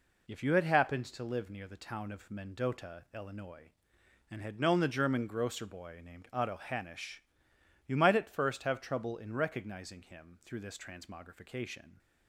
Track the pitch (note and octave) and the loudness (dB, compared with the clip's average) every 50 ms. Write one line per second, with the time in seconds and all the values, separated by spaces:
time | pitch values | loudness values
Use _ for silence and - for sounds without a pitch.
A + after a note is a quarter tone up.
0 | _ _ _ _ _ - G#2+ - B2 C3+ D#3+ F#3 E3+ D#3+ E3 D3 C3+ - C#3+ B2+ | _ _ _ _ _ -12 -8 -2 2 6 6 6 6 8 8 8 8 6 2 -2
1 | A#2+ - - - A#2+ A#2 B2 A#2+ G#2+ F#2+ G2+ G2 G2 F#2+ G2 - - - A#2 G#2+ | -2 -6 -6 -6 -4 -2 -2 -2 -2 -4 -8 -10 -8 -10 -12 -14 -10 -6 -6 -4
2 | G#2+ G2+ G#2 G2+ - - G#2 G2+ F#2+ G2 F#2+ G#2+ B2+ B2+ A#2+ - - F2 E2+ E2+ | -4 -6 -8 -8 -10 -8 -8 -8 -6 -8 -2 0 0 0 0 -2 -8 -12 -12 -12
3 | - _ - A2+ G2+ G2 G2+ G#2 G2+ F2+ E2+ D#2 D#2 D#2+ _ _ _ _ _ _ | -14 _ -12 -10 -10 -8 -10 -10 -10 -10 -12 -14 -18 -20 _ _ _ _ _ _
4 | _ _ _ _ _ _ G#2+ G#2+ G#2 A2 G#2 A2 C#3+ E3 F3 F3 E3 C#3+ A#2+ C3 | _ _ _ _ _ _ -10 -8 -8 -8 -2 2 4 6 6 6 6 4 4 4
5 | C#3 C3+ C3 A#2+ A#2 G#2 G#2+ A2+ A#2+ B2 - - A2+ G2 G2 F2+ F2 E2+ E2 E2+ | 4 4 4 2 0 0 0 0 0 0 0 -6 -8 -8 -10 -10 -10 -10 -12 -12
6 | E2+ E2+ E2+ E2+ F2 - - B2+ A#2+ A2 G2 - - - C3 A#2 F#2+ E2+ E2+ - | -14 -14 -14 -16 -16 -4 0 0 0 0 0 -6 -6 -4 -4 -4 -4 -6 -10 -10
7 | - - - - _ _ _ _ _ _ _ _ _ _ _ _ _ - C3 C#3+ | -10 -10 -12 -14 _ _ _ _ _ _ _ _ _ _ _ _ _ -2 4 8
8 | D#3+ F#3 G3+ A3 G#3 - - - C#3 C#3 B2 - - C3+ C3 B2+ - - C#3 A#2+ | 8 8 8 8 2 0 0 2 2 2 2 0 0 0 0 0 0 -2 -2 0
9 | A2 A#2 A#2 - G#2+ G#2 A2 B2+ D#3 D#3 - B2 F#2+ G#2+ G2 F#2 F#2 - G2 F2+ | 0 -2 -4 -4 -6 -4 0 0 0 0 0 -6 -6 -6 -8 -8 -10 -12 -14 -14
10 | E2+ - F#2 E2 D#2 E2+ F2 F2 _ - B2 A2+ G2+ G2 - - - - F2+ F2 | -16 -16 -16 -16 -16 -18 -20 _ _ -10 -8 -8 -6 -8 -10 -10 -12 -12 -12 -12
11 | - - F#2 E2+ F2 F2 F2 - F#2+ - - B2+ A#2+ - - - - E2 F#2 - | -12 -12 -12 -12 -12 -16 -18 -18 -16 -10 -6 -6 -6 -6 -8 -12 -14 -20 -20 -20
12 | _ _ _ _ _ | _ _ _ _ _